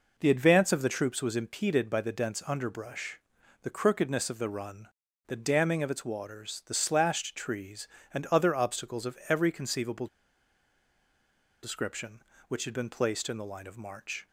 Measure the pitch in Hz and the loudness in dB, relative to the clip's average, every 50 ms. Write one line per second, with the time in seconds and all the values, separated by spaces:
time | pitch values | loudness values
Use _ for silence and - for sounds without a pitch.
0 | _ _ _ _ - 143 135 127 127 160 170 185 190 - 185 147 131 127 - - | _ _ _ _ 4 4 4 8 8 10 10 10 8 6 2 2 2 -2 0 2
1 | 147 127 - - 135 117 107 120 113 - - - 208 202 160 131 117 110 113 110 | 0 0 0 0 -2 0 0 -2 -4 -4 -6 -2 -2 2 2 2 2 2 0 0
2 | 107 113 107 - 117 113 104 - - - 143 139 127 113 98 113 107 117 127 - | 0 -2 -2 -2 -2 -2 -2 -6 -4 -4 -2 -2 -2 -4 -6 -8 -12 -10 -10 -10
3 | - - - - _ _ _ _ _ _ _ _ _ - - - - 208 208 - | -10 -10 -12 -16 _ _ _ _ _ _ _ _ _ -10 -8 2 2 2 4 4
4 | 170 131 139 123 - - 123 110 117 107 101 101 101 101 98 101 113 - _ _ | 0 0 0 -2 -2 -2 -4 -4 -4 -4 -4 -6 -6 -8 -10 -14 -18 -20 _ _
5 | _ _ _ _ _ - 127 117 113 139 143 151 165 165 165 160 147 135 135 - | _ _ _ _ _ -10 -10 -4 0 2 4 4 4 4 2 0 0 -2 -4 -6
6 | - 123 107 104 101 104 107 107 107 - - - _ - 113 - - - 156 151 | -4 -6 -4 -4 -6 -8 -12 -14 -12 -12 -12 -12 _ -6 -2 -2 0 2 4 4
7 | 160 170 160 - - - - - - - 113 101 98 95 107 - - _ - - | 4 4 2 -2 -6 -8 -10 -8 -4 -4 -4 -4 -4 -10 -14 -16 -16 _ -18 -20
8 | - _ - 135 143 - 170 160 170 175 151 131 123 123 - - - - 123 117 | -20 _ -8 -6 0 4 4 4 6 4 4 2 0 0 0 -6 -8 -6 -8 -6
9 | 110 123 123 - - - 160 156 170 170 - - 143 - - 135 117 120 113 - | -6 -6 -8 -10 0 0 2 2 2 0 0 -2 -4 -4 -2 -2 -2 -4 -4 -6
10 | 127 - _ _ _ _ _ _ _ _ _ _ _ _ _ _ _ _ _ _ | -6 -8 _ _ _ _ _ _ _ _ _ _ _ _ _ _ _ _ _ _
11 | _ _ _ _ _ _ _ _ _ _ _ _ - 117 - - 110 98 - - | _ _ _ _ _ _ _ _ _ _ _ _ -12 -12 -6 -4 -4 -4 -4 -8
12 | - 107 107 113 _ _ _ - - _ 131 117 - 127 113 127 123 110 - - | -12 -12 -14 -20 _ _ _ -20 -8 _ -6 -4 -4 -4 -4 -4 -6 -6 0 0
13 | 123 113 107 - - - 117 110 104 101 98 95 95 95 98 117 107 101 98 101 | 2 2 2 -2 -4 -6 -6 -6 -8 -10 -10 -12 -12 -14 -14 -12 -12 -12 -12 -12
14 | _ - - - - _ | _ -10 -10 -10 -10 _